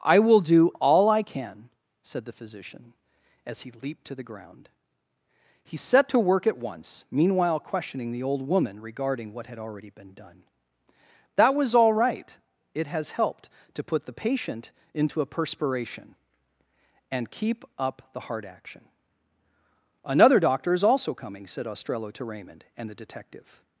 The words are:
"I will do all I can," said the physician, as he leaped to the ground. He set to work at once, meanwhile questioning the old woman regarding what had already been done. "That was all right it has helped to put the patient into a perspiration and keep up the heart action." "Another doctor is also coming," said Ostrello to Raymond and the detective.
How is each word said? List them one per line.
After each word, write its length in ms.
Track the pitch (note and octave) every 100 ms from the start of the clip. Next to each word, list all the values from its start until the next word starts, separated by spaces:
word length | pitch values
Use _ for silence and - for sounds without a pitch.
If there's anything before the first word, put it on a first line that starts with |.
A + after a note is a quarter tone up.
"I 180 | - F#3
will 220 | A3 A3
do 280 | D#3 E3 E3 -
all 300 | C3+ E3 G#3
I 120 | A3
can," 480 | G#3 C#3+ A2+ F#2+ A#2+ _ _ _
said 240 | - -
the 80 | A2+
physician, 600 | - A2 G#2+ F#2 - A#2 _ _ _ _ _
as 160 | - A2+
he 100 | B2+
leaped 340 | A#2 C#3 D#3
to 100 | -
the 80 | C3+
ground. 460 | A#2 G#2 F2 F2+ - _ _ _ _ _ _ _ _ _
He 140 | _ D#3+
set 320 | - B3+ C4+
to 100 | B3
work 280 | F#3 F#3 A3
at 100 | B2
once, 480 | A#2 E2 - - _
meanwhile 480 | C3 F3+ F#3 F3 D#3
questioning 520 | - F#3 - C3+ A#2
the 120 | A#2+
old 240 | C3 C#3 C3+
woman 320 | F#3 B2 G#2
regarding 520 | A2 A2+ C3+ B2+ A2
what 160 | A2 A#2
had 120 | A2+
already 320 | A2 G#2 G#2
been 220 | G#2 G2
done. 300 | G2 F#2+ F2+ _ _ _ _ _ _ _ _ _
"That 180 | - A#3+
was 200 | C#4 C4+
all 180 | A#3+ A3+
right 420 | G#3+ B3 G2+ - - _ _ _
it 140 | D3+ D#3
has 240 | D#3+ D3
helped 360 | - G3+ - - _ _
to 80 | -
put 220 | - D#3
the 80 | -
patient 580 | A#2+ A3+ C4 - A2+ - _ _
into 280 | D#3 D3+ D#3+
a 40 |
perspiration 880 | C#3 - D#3 - C#3+ B2+ A#2+ - - _ _ _ _ _ _ _ _ _ _
and 180 | C3 A#2
keep 340 | - G#3+ A3+ - -
up 320 | C3+ - _
the 80 | -
heart 240 | - A2+
action." 400 | G2+ F#2 - - _ _ _ _ _ _ _ _ _ _ _ _
"Another 360 | - C#3 B3 A#3+
doctor 340 | D#3 C3 F3+
is 100 | F3+
also 300 | G3+ C4 -
coming," 320 | C3+ B2 G2
said 220 | G2 - A#2
Ostrello 440 | G#2+ - A#2+ G#2+
to 140 | -
Raymond 400 | A#2+ G#2+ F2+ D#2+ _
and 140 | - A2
the 60 |
detective. 680 | G#2+ A2 A#2 - - _ _ _ _